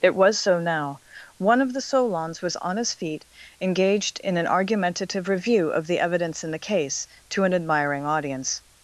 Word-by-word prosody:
It 185 - +6
was 195 +2 +6
so 185 -4 +3
now; 150 -6 -2 0.3
one 225 +6 +4
of 265 -2 +1
the 270 - -3
Solons 180 -13 0
was 175 -2 -3
on 180 +5 -4
his 235 -1 0
feet 155 -5 -7 0.3
engaged 190 +2 +2
in 190 -3 -1
an 170 - 0
argumentative 190 -1 0
review 195 -2 +2
of 160 - -2
the 175 - +1
evidence 175 -2 -1
in 165 -2 -6
the 160 - -7
case 170 -10 -1 0.2
to 195 - 0
an 190 - +3
admiring 150 -5 +1
audience. 145 -4 -2
180 Hz, 185 wpm, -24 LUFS, 160-195 Hz, 0.3 s, It